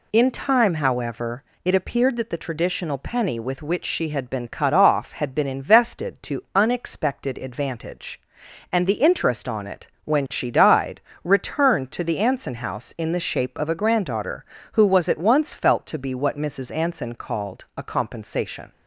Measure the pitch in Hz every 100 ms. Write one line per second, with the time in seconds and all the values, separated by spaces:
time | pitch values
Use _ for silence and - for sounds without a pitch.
0 | _ 220 254 262 - 262 214 160 139 123
1 | 120 113 117 120 _ _ 180 185 - 240
2 | 254 240 226 165 - 156 175 - 160 139
3 | - 240 196 117 117 135 147 175 - -
4 | 160 147 127 127 120 - 143 156 196 104
5 | - - 143 135 139 135 139 226 226 -
6 | 101 - - 135 _ 190 226 247 - -
7 | 147 - 139 120 131 123 139 120 - 65
8 | - - _ _ - - - 180 180 208
9 | 302 359 143 120 127 107 98 78 - _
10 | - 151 135 - 123 120 202 135 80 -
11 | _ - 175 190 - - 277 175 131 -
12 | 165 156 226 269 156 117 117 104 - -
13 | 165 175 - 143 127 - 151 165 214 226
14 | 156 113 95 107 _ - - - 208 185
15 | 170 151 185 277 294 - 147 120 - 135
16 | 131 127 139 139 147 - 127 131 170 -
17 | 117 120 - 113 101 95 - - - 147
18 | 113 117 107 131 107 - - _